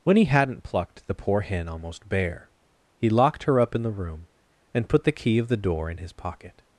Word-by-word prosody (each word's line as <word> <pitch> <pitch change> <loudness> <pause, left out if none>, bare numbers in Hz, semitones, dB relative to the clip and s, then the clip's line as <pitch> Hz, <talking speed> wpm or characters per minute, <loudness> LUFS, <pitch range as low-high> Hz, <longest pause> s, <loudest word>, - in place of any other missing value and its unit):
When 185 +5 +6
he 220 - +8
hadn't 140 -6 +2
plucked - - -5
the - - -4
poor 100 +1 0
hen 90 -5 -5
almost 85 +6 -12
bare, 95 -4 -3 0.5
he 115 - +1
locked 125 +7 +4
her 135 -5 +4
up 120 0 +2
in 115 - -1
the 115 - -2
room 85 -5 -9 0.4
and 120 -2 -1
put 150 0 +3
the 155 - +4
key 115 -6 +1
of 120 0 -1
the 120 - +2
door 85 -6 -3
in 85 - -10
his 90 -1 -13
pocket. - - -13
110 Hz, 230 wpm, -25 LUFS, 85-125 Hz, 0.5 s, he